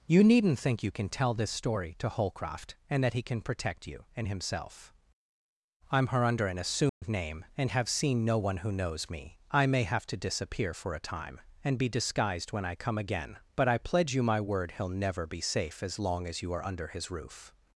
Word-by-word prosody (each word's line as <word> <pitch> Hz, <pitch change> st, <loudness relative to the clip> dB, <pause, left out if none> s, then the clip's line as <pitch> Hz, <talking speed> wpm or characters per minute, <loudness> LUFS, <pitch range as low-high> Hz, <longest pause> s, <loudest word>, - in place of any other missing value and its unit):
You 175 Hz, +5 st, +10 dB
needn't 210 Hz, -, +8 dB
think 120 Hz, -8 st, 0 dB
you 105 Hz, -, 0 dB
can 100 Hz, +1 st, -4 dB
tell 125 Hz, -3 st, +1 dB
this 110 Hz, -3 st, -1 dB
story 95 Hz, -6 st, -2 dB
to -, -, -1 dB
Holcroft -, -, -4 dB
and 140 Hz, -2 st, +2 dB
that 125 Hz, -2 st, +3 dB
he 125 Hz, -, 0 dB
can 120 Hz, -1 st, -4 dB
protect -, -, -4 dB
you -, -, -12 dB
and 115 Hz, -3 st, -4 dB
himself. 95 Hz, -3 st, -5 dB, 1.0 s
I'm 135 Hz, -1 st, +5 dB
her 125 Hz, -1 st, +3 dB
under 120 Hz, -3 st, +3 dB
an 90 Hz, -1 st, -3 dB
assumed 135 Hz, -, +1 dB
name 85 Hz, -5 st, -3 dB
and 135 Hz, -4 st, +1 dB
have 125 Hz, -3 st, +1 dB
seen 125 Hz, -2 st, +3 dB
no 115 Hz, 0 st, +4 dB
one 100 Hz, -3 st, 0 dB
who 105 Hz, +4 st, -3 dB
knows 90 Hz, -5 st, -3 dB
me. 80 Hz, 0 st, -11 dB
I 140 Hz, -1 st, +6 dB
may 130 Hz, -2 st, +4 dB
have -, -, -1 dB
to -, -, -4 dB
disappear -, -, -2 dB
for -, -, -6 dB
a -, -, -6 dB
time -, -, -8 dB, 0.2 s
and 135 Hz, -2 st, +1 dB
be 130 Hz, -1 st, +2 dB
disguised 90 Hz, -5 st, 0 dB
when 105 Hz, -4 st, -3 dB
I 90 Hz, -1 st, -4 dB
come 120 Hz, +3 st, -3 dB
again, 105 Hz, -2 st, -4 dB, 0.2 s
but 135 Hz, -, +4 dB
I 120 Hz, -1 st, +5 dB
pledge 175 Hz, +3 st, +2 dB
you 130 Hz, -2 st, +3 dB
my 110 Hz, -2 st, +3 dB
word 95 Hz, -5 st, -2 dB
he'll 95 Hz, -, -4 dB
never 95 Hz, -2 st, -2 dB
be 85 Hz, +1 st, -9 dB
safe -, -, -1 dB
as 95 Hz, +1 st, -4 dB
long 90 Hz, -3 st, -1 dB
as 85 Hz, -1 st, -5 dB
you 90 Hz, -, -5 dB
are 85 Hz, -, -4 dB
under 90 Hz, -5 st, -5 dB
his 75 Hz, -, -7 dB
roof." -, -, -11 dB
105 Hz, 220 wpm, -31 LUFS, 90-125 Hz, 1.0 s, You